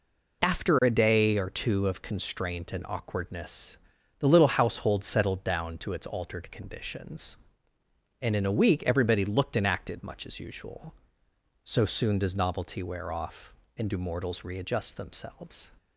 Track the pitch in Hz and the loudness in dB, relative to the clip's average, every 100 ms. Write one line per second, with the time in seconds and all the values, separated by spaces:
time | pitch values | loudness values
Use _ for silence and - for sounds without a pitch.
0 | _ _ _ _ 180 175 - 139 127 117 | _ _ _ _ 0 2 2 4 4 4
1 | 110 110 110 104 92 - 120 98 98 92 | 4 6 4 2 -2 -2 0 2 0 -2
2 | - 98 - - 90 87 92 90 85 92 | -6 -6 -4 -4 -4 -4 -6 -8 -6 -8
3 | - 92 85 87 82 - - - _ _ | -6 -6 -6 -8 -2 -2 -2 -6 _ _
4 | _ _ 139 170 143 - 120 - 113 101 | _ _ 6 8 8 4 2 2 0 2
5 | - 113 101 95 - 85 85 82 - 85 | 4 4 2 -2 -2 -4 -4 -8 -8 -6
6 | - 92 87 90 - - - - - - | -6 -8 -8 -10 -12 -14 -12 -10 -10 -12
7 | - 156 - - _ _ _ _ _ _ | -10 -6 -6 -8 _ _ _ _ _ _
8 | _ _ 120 104 98 104 240 151 - 127 | _ _ -2 2 2 4 4 4 2 2
9 | 113 107 98 113 143 113 98 87 - - | 4 2 2 0 2 0 0 0 -4 -10
10 | 98 - - - 87 - - - 160 - | -10 -12 -8 -8 -8 -12 -14 -14 -16 -20
11 | _ _ _ _ _ _ - - 113 - | _ _ _ _ _ _ 0 2 4 4
12 | 113 101 98 95 90 92 87 - 92 90 | 2 2 0 0 0 -2 -6 -8 -8 -8
13 | 85 82 80 - - - _ - 107 95 | -6 -6 -6 -10 -20 -20 _ -6 -4 -2
14 | 87 85 90 87 95 92 90 117 - - | -2 -4 -4 -6 -6 -8 -2 -2 -2 -4
15 | 92 - - - - - - _ _ | -6 -6 -6 -12 -12 -10 -12 _ _